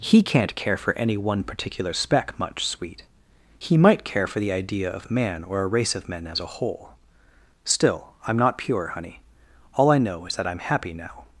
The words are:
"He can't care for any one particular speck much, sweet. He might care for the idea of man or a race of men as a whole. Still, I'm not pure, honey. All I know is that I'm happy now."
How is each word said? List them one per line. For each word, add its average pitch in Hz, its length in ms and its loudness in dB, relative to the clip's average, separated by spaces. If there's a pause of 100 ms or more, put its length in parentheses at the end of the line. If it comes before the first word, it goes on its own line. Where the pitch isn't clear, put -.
"He 220 200 8
can't 110 320 0
care 98 220 -2
for - 200 -2
any 113 180 0
one 101 280 -2
particular 92 500 -6
speck - 460 0
much, - 260 -4
sweet. - 380 -10 (560)
He - 180 2
might 185 260 6
care 98 220 -2
for - 140 -6
the 104 120 -2
idea 95 380 -2
of - 220 -8
man 104 320 -2
or 95 180 -2
a 95 60 0
race 110 260 0
of 92 160 -8
men 85 160 -8
as 82 140 -6
a 87 80 -8 (100)
whole. - 320 -6 (760)
Still, - 520 0 (100)
I'm 113 120 0
not 123 200 2
pure, 95 300 -2
honey. - 340 -12 (540)
All 139 160 6
I 147 80 6
know 90 260 0
is 92 120 -6
that 92 100 -2
I'm 90 100 -4
happy 98 340 -4
now." 82 340 -14 (160)